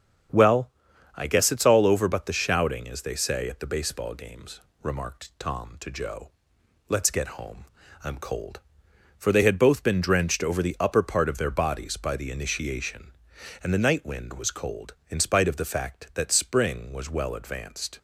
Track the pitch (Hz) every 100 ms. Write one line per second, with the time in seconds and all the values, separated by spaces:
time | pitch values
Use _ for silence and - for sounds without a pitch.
0 | _ _ _ 110 107 120 127 _ _ _
1 | - - - 101 - 123 123 113 104 101
2 | 101 98 - - - 87 82 62 60 62
3 | - 60 - 65 62 62 69 78 73 -
4 | 58 62 55 60 62 - _ _ 78 69
5 | 62 - - _ - 64 58 58 - 64
6 | 55 - - _ _ _ _ _ _ 101
7 | - 92 - - 57 53 - _ - -
8 | 76 65 - 58 50 - _ _ _ _
9 | _ _ 104 104 104 95 127 143 120 95
10 | 90 92 85 - 80 90 87 - 98 110
11 | - 104 80 76 73 71 80 71 73 -
12 | 76 69 67 67 71 - 73 64 - -
13 | - _ _ - - - 90 95 123 156
14 | 76 65 60 65 - - 67 55 53 _
15 | _ 82 - 98 90 76 - 71 65 -
16 | - - 78 - - 127 104 62 60 65
17 | 73 80 65 58 - 67 50 - - -